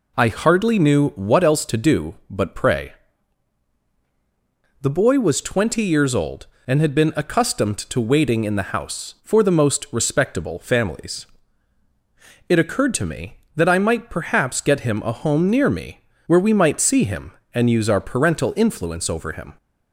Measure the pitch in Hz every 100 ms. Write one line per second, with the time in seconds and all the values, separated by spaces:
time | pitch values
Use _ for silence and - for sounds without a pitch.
0 | _ - 120 - 156 180 226 220 147 143
1 | 143 - 98 147 160 151 - 113 151 101
2 | 78 - _ 95 98 - 127 71 69 -
3 | _ _ _ _ _ _ _ _ _ _
4 | _ _ _ _ _ _ _ _ 139 156
5 | 226 277 196 131 - 190 220 226 208 151
6 | 143 120 76 67 - _ - 143 156 135
7 | 156 147 - - 240 - 107 104 - 127
8 | 110 147 143 113 107 101 95 95 - -
9 | - - - 220 196 165 147 - - 117
10 | - - 131 95 80 82 - 123 101 65
11 | - - - _ _ _ _ _ _ _
12 | _ _ - _ _ 160 160 - 277 -
13 | 87 71 87 - _ - 175 180 208 233
14 | - 175 - 226 131 - - 139 120 107
15 | - 117 156 147 180 247 254 80 65 -
16 | _ _ - 175 208 214 160 - - 269
17 | 127 82 67 _ _ 120 120 117 107 98
18 | - 123 165 151 113 - 220 - 87 82
19 | - 82 80 - 69 - _ _ _